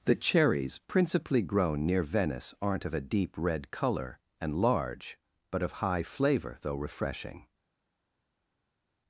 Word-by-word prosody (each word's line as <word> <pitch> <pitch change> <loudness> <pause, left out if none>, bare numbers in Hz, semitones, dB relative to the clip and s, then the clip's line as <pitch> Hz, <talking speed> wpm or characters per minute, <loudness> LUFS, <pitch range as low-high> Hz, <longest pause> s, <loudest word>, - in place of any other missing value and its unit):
The - - +6
cherries 65 -2 +3
principally 170 - +3
grown 85 -7 +1
near 90 +2 +3
Venice 70 -5 -1
aren't 100 -2 -1
of 80 -2 -3
a 80 - -1
deep 90 +7 -1
red 80 -4 -1
color, 65 -2 -2 0.2
and 75 -2 -3
large, - - 0 0.3
but - - -1
of - - -2
high 90 -3 0
flavor, 140 - 0
though 70 -1 -3
refreshing. 75 +1 -6
85 Hz, 130 wpm, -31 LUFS, 70-100 Hz, 0.3 s, The